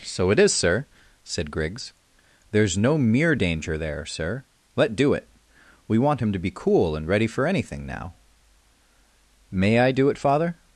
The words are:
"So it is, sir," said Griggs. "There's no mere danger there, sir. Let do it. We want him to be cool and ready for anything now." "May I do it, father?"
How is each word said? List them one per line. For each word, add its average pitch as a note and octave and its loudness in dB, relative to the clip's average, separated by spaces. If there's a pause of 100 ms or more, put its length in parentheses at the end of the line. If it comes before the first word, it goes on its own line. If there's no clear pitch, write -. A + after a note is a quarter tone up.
"So F#2+ 0
it G#2+ 4
is, G3+ 4
sir," G2 0 (360)
said D#2 -8
Griggs. E2 -6 (580)
"There's G#2+ 2
no B2+ 2
mere C#3 2
danger E2+ -2
there, D2+ -6
sir. F#2+ -8 (320)
Let B2 0
do C3+ 2
it. - -6 (600)
We A2 2
want C#3+ 2
him A2 0
to F#2+ -4
be F2+ -4
cool A#2 2
and D#2 -6
ready G#2+ 2
for B2+ -2
anything D2 -4
now." D2+ -12 (1400)
"May G#2 2
I B2 4
do C3+ 2
it, - -2
father?" D#3 0 (180)